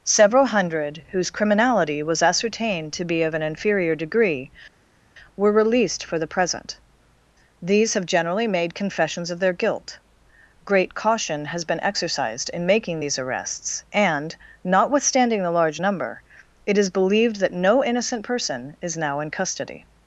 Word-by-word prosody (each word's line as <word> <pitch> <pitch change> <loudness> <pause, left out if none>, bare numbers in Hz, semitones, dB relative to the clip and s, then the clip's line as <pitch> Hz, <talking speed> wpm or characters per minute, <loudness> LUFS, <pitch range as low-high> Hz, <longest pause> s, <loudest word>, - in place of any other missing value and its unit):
Several 235 +5 +6
hundred, 165 -8 -2
whose 180 -2 -1
criminality 210 -8 +2
was 165 +2 -1
ascertained 185 -2 +1
to 180 +4 -5
be 170 -1 -1
of 160 0 0
an 160 - -2
inferior 165 +2 0
degree, 160 - 0 0.9
were 205 +1 +3
released 220 -2 +2
for 165 - -4
the 160 - -4
present. 180 +2 -3 0.8
These 210 +5 +3
have 205 -4 -1
generally 175 +6 0
made 170 -4 -1
confessions 175 -3 -3
of 175 +1 -7
their 190 -1 +3
guilt. 200 +4 -4 0.6
Great 195 -2 +1
caution 185 -10 -1
has 170 +1 -5
been 165 0 -3
exercised 165 - -2
in 175 - -6
making 185 -4 +1
these 145 -2 -2
arrests, 130 -1 -5
and, 165 -6 +1 0.3
notwithstanding 240 +3 +3
the 175 -2 -1
large 165 -2 +1
number, 195 +2 -3 0.4
it 205 0 +2
is 200 -2 +3
believed 205 +4 +2
that 185 -2 0
no 200 +10 +3
innocent 240 -2 -2
person 150 - -4
is 175 -2 -5
now 150 -2 -3
in 155 0 -7
custody. 190 +1 -5
180 Hz, 150 wpm, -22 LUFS, 160-210 Hz, 0.9 s, Several